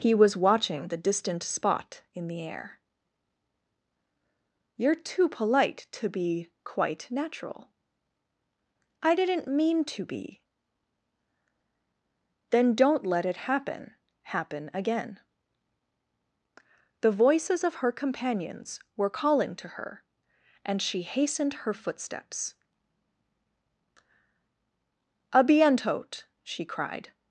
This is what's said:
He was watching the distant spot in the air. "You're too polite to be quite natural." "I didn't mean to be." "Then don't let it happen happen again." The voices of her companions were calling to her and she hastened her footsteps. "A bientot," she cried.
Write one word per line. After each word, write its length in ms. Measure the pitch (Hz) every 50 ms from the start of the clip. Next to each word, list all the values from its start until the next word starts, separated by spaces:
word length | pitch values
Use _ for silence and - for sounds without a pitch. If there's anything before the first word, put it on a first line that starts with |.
He 140 | - 226 226
was 200 | 208 214 202 202
watching 520 | 180 180 190 214 226 - - 165 147 170
the 180 | 175 170 165 170
distant 380 | 196 202 - - 208 175 - -
spot 580 | - - - - 202 175 - - _ - - _ _ _
in 120 | 180 170
the 140 | 170 170 170
air. 380 | 165 160 101 65 - 202 - _ _ _ _ _ _ _ _ _ _ _ _ _ _ _ _ _ _ _ _ _ _ _ _ _ _ _ _ _ _ _ _ _ _ _ _ _ _ _ _
"You're 240 | - 220 277 320 320
too 300 | _ - - - 370 320
polite 560 | - - 220 214 247 277 233 - - - - _
to 180 | - - - 196
be 400 | - 196 175 175 170 170 170 _ _ _ _
quite 420 | - - - 170 151 156 - - -
natural." 580 | 240 277 302 320 - - - - - - - _ _ _ _ _ _ _ _ _ _ _ _ _ _ _ _ _ _ _ _ _ _ _ _ _ _ _ -
"I 100 | 311 339
didn't 320 | 330 370 370 370 330 -
mean 380 | - 277 294 311 320 330 330 302 - -
to 80 | - 185
be." 380 | - - 101 - - - _ _ _ _ _ _ _ _ _ _ _ _ _ _ _ _ _ _ _ _ _ _ _ _ _ _ _ _ _ _ _ _ _ _ _ _ _ _ _ _ _ _ _
"Then 240 | - 240 247 247 226
don't 320 | 226 262 277 311 262 -
let 220 | 190 175 175 170
it 180 | 185 175 - -
happen 480 | - 262 269 269 - - - - - _ _ _ _ _ _ _
happen 480 | - - 175 165 _ 151 147 151 151 -
again." 460 | 190 190 220 226 226 - - 185 - _ _ _ _ _ _ _ _ _ _ _ _ _ _ _ _ _ _ _ _ _ _ _ _ _ _ _ - _ _ _ _ _ _ _ _
The 100 | - 226
voices 520 | 208 196 233 262 311 320 - - 370 330 -
of 120 | 349 -
her 160 | - - 240
companions 880 | 240 - 277 277 262 - 240 254 233 196 165 - - - - - - - - _ _
were 220 | - 202 196 - -
calling 360 | 285 294 302 262 180 - 180
to 200 | - - 175 -
her 260 | - - - - - _ _ _ _ _ _ _ _ _ _ _ _ _
and 160 | - 202 196
she 220 | - - - 185 175
hastened 580 | - - 262 294 285 - - 294 285 - -
her 140 | - 220 208
footsteps. 800 | - - 175 - - - - - - - _ - - - - - _ _ _ _ _ _ _ _ _ _ _ _ _ _ _ _ _ _ _ _ _ _ _ _ _ _ _ _ _ _ _ _ _ _ _ _ _ _ _ _ _ _ _ _ _ _ _ _ _ _ _ _ _ _ _
"A 120 | - 254 262
bientot," 840 | 254 302 302 311 302 269 - - 214 156 - - _ - - - _ _ _ _
she 220 | - - - 165
cried. 460 | - - - 147 - - - - - _ _ _ _